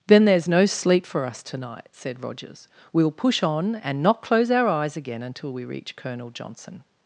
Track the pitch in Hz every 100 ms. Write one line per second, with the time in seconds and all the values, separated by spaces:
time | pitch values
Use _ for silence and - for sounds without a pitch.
0 | - 208 214 185 160 175 196 - 180 180
1 | 180 156 127 117 - 131 127 117 _ -
2 | 139 123 120 113 - - _ _ - 165
3 | 160 - 262 - 170 156 196 226 139 139
4 | 170 226 - 226 240 247 233 156 151 160
5 | 131 117 123 127 147 127 123 135 - -
6 | 131 120 120 120 - - - 120 _ _